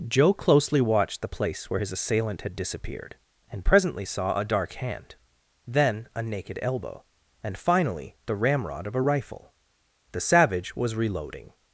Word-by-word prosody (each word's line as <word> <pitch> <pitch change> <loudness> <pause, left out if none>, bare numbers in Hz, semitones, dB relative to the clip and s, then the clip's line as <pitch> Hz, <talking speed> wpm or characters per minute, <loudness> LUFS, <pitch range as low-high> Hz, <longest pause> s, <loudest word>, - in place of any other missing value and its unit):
Joe 140 +11 +6
closely 145 -6 +4
watched 110 -4 +1
the - - -4
place - - -5
where - - -1
his 100 -2 -4
assailant 110 -1 -1
had - - -8
disappeared, - - -7 0.4
and 95 -2 -10
presently 180 - +4
saw 95 +1 -2
a 100 - -1
dark 100 -5 -1
hand, - - -8 0.5
then 120 -4 +2
a 115 - -3
naked 105 -4 -7
elbow, 125 0 -5 0.4
and 100 -3 -6
finally 175 -3 0
the 110 - -2
ramrod 105 - -1
of 105 - -8
a 130 - +2
rifle. 145 +1 -2 0.6
The 90 - -5
savage 125 - +4
was 120 -2 -2
reloading. 110 -4 -5
115 Hz, 160 wpm, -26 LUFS, 100-140 Hz, 0.6 s, Joe